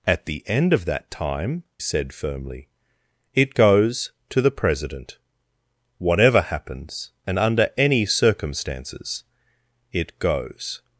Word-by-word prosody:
At - - +1
the 75 - -7
end 155 - +2
of 95 - +2
that - - -5
time," 95 - -5
said 65 - -2
firmly," 65 0 -9 0.7
it 135 +1 +3
goes 110 +1 +5 0.2
to 130 - +2
the 140 +1 +4
President. 70 - -3 0.8
Whatever 85 -1 +6
happens, 65 0 -8 0.2
and 95 -1 -2
under 115 +2 +3
any 135 -6 +4
circumstances, 75 - -1 0.7
it 85 -3 -4
goes. - - -3
100 Hz, 115 wpm, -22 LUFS, -, 0.8 s, Whatever